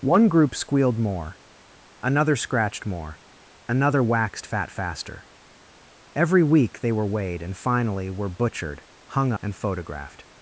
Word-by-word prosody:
One 215 +6 +6
group 160 -7 +4
squealed 135 -4 +2
more; 95 -8 -4 0.6
another 145 +4 +3
scratched 110 -4 -1
more; 80 -5 -8 0.5
another 135 +3 +3
waxed 115 -3 0
fat - - -4
faster. - - -7 0.9
Every 170 +3 +5
week 150 -7 +4
they 115 -1 0
were 110 -1 0
weighed, 95 -5 -4
and 90 +3 -7
finally 105 -3 -1
were 100 +1 -5
butchered, 90 -7 -4 0.2
hung 135 -3 0
and 105 -2 -6
photographed. 80 -9 -7
115 Hz, 130 wpm, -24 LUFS, 95-135 Hz, 0.9 s, One